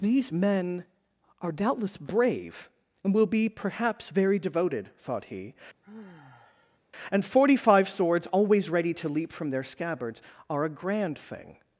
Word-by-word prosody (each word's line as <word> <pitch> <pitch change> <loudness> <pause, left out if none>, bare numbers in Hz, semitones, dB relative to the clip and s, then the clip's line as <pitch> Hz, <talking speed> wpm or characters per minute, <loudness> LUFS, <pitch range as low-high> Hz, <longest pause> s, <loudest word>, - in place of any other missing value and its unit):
"These 245 +5 +2
men 180 -1 0 0.6
are 175 -1 -4
doubtless 200 - -2
brave, 180 - -2 0.3
and 195 0 +2
will 220 +1 +5
be 220 +2 +2
perhaps 220 +2 -3
very 195 +1 +2
devoted," 180 -1 -2
thought - - -7
he; 100 +7 -13 1.6
"and 195 0 +2
forty 270 +5 +6
five 200 -6 +6
swords 175 -3 +1
always 200 -1 +3
ready 170 -1 +1
to 165 -1 -6
leap 155 +3 -3
from 155 -4 -6
their 130 0 -2
scabbards 135 -5 -7 0.3
are 150 -1 -1
a 160 - -2
grand 185 -1 -3
thing." - - -16
190 Hz, 140 wpm, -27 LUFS, 165-210 Hz, 1.6 s, forty